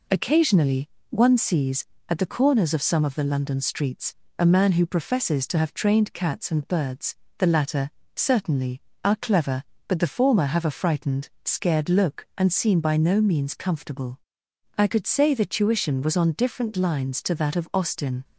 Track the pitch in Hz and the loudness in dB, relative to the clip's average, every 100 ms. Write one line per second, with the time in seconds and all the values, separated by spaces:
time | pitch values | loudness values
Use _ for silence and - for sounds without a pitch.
0 | _ 190 - 320 311 180 139 135 147 - | _ -2 2 2 4 2 2 0 -4 -16
1 | _ 202 247 247 - 160 135 131 - - | _ 2 4 4 2 0 0 -4 -10 -20
2 | - 170 185 - 277 254 160 151 - 160 | -8 -4 -4 0 2 4 2 0 0 0
3 | 151 143 143 143 139 135 - - 139 - | 0 -2 -2 -2 -2 -4 -4 -4 -4 -4
4 | - - - - 170 185 196 175 175 170 | -12 -12 -20 0 4 4 4 2 2 -2
5 | - 254 - 143 - 160 156 - 208 214 | -2 -4 0 -2 -2 -2 -2 -2 0 2
6 | 214 - 175 139 - 156 143 170 135 131 | 0 -2 -4 -4 -4 -4 -2 -2 -2 -6
7 | - - - _ 175 160 143 143 135 _ | -10 -12 -20 _ 2 2 0 -2 -4 _
8 | - - - 240 - 139 127 127 - - | -16 -6 0 0 0 -2 -2 -6 -14 -4
9 | 202 214 - 190 139 131 - - - 170 | -2 -2 2 0 2 -4 -6 -20 -4 -2
10 | 160 - 269 220 143 165 160 - 170 151 | -2 2 2 4 2 0 -2 -2 -2 0
11 | 139 135 - _ - - 180 156 151 185 | -2 -4 -6 _ -8 -4 0 0 2 2
12 | 175 - - - 185 - 226 180 156 156 | 2 -4 -20 0 0 2 2 2 2 2
13 | 160 202 214 156 139 - 185 160 - 131 | 2 2 2 0 -2 -4 -4 -4 -6 -8
14 | 127 127 _ _ _ _ _ - 208 220 | -8 -8 _ _ _ _ _ -2 0 0
15 | - - 302 240 196 - 208 226 - 131 | -2 0 2 2 -2 0 0 0 -2 -2
16 | 147 175 165 156 247 - 226 190 185 147 | 0 2 0 0 -4 -2 -4 -2 -2 0
17 | 135 131 - 156 147 170 165 190 175 - | -4 -6 -4 -2 0 -2 -2 -4 -4 -4
18 | 139 127 - | -4 -4 -8